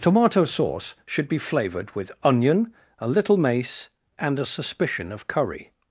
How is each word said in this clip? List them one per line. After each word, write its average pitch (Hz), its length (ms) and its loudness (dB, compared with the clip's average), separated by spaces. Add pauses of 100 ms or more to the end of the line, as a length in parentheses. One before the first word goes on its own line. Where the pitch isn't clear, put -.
Tomato 202 440 4
sauce 90 500 -4 (100)
should 147 240 -4
be 156 80 -2
flavored 98 560 -4
with 98 180 -8 (120)
onion, 139 500 4 (240)
a 117 100 -6
little 202 300 2
mace, 127 520 0 (280)
and 139 220 -2
a 135 80 -4
suspicion - 640 -4
of 107 160 -12
curry. - 460 -4 (160)